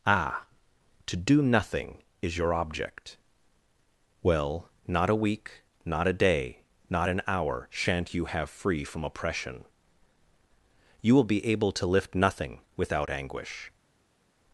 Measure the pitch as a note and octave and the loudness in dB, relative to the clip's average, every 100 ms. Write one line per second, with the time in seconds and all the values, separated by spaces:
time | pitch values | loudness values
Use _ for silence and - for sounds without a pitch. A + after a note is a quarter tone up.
0 | - G2+ C#2+ - - _ _ _ _ _ | 4 2 2 -6 -12 _ _ _ _ _
1 | - F2+ F#2 D3 C3+ A#2 - D2+ A#1 - | -8 -4 4 4 6 4 2 -6 -6 -14
2 | _ _ E2+ E2+ E2+ E2+ E2 D#2 - - | _ _ -4 0 0 0 -2 -6 -8 -10
3 | - - _ _ _ _ _ _ _ _ | -20 -20 _ _ _ _ _ _ _ _
4 | _ _ F#2 D#2+ C#2+ E2+ - _ - F2 | _ _ 0 2 0 -6 -10 _ -4 0
5 | F#2 G#2+ G#2+ G#2+ - - _ _ E2+ D#2+ | 2 2 0 -2 -10 -20 _ _ -4 0
6 | F2+ F#2 G2 D#2 B1+ - _ _ _ F2 | 0 2 2 2 -2 -12 _ _ _ -2
7 | F2 F#2 - F#2 D2+ B1 - - - F2 | 0 -2 -2 -2 -2 -4 -8 -4 -2 0
8 | E2+ F2 E2 E2+ D2+ - G2+ D#2+ C#2 E2 | -2 -4 -4 -4 -6 -4 -2 -2 -4 -6
9 | D2 - E2+ D#2+ - B1+ - _ _ _ | -8 -4 -4 -4 -8 -12 -18 _ _ _
10 | _ _ _ _ _ _ _ _ _ _ | _ _ _ _ _ _ _ _ _ _
11 | G#2+ C3+ G#2+ G#2 A#2 G#2+ G#2 - F#2 F#2+ | 6 6 6 0 0 2 2 0 2 2
12 | - F#2 F#2+ - C#2+ A1+ _ - F2+ D#2 | 2 2 2 2 -8 -8 _ -4 -2 0
13 | D2 C#2+ C2+ B1 - - - _ _ _ | -2 -4 -6 -10 -10 -14 -16 _ _ _
14 | _ _ _ _ _ | _ _ _ _ _